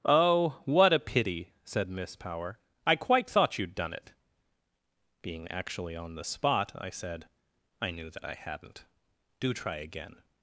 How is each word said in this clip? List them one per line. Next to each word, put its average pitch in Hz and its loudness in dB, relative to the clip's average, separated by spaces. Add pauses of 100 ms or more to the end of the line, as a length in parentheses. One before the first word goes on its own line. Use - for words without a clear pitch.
"Oh, 170 4
what 175 8
a 151 4
pity!" 92 0 (100)
said 98 -2
Miss 92 -6
Power. 87 -8 (300)
"I 160 6
quite 247 2
thought - 2
you'd 90 -4
done 82 -4
it." - -14 (1080)
"Being 82 -8
actually 87 -6
on 82 -8
the 78 -8
spot," 120 0
I 92 -8
said, 85 -10 (540)
"I 95 -4
knew 82 -10
that - -14
I 71 -8
hadn't." - -12 (540)
"Do 127 -2
try 87 -6
again." 80 -12 (220)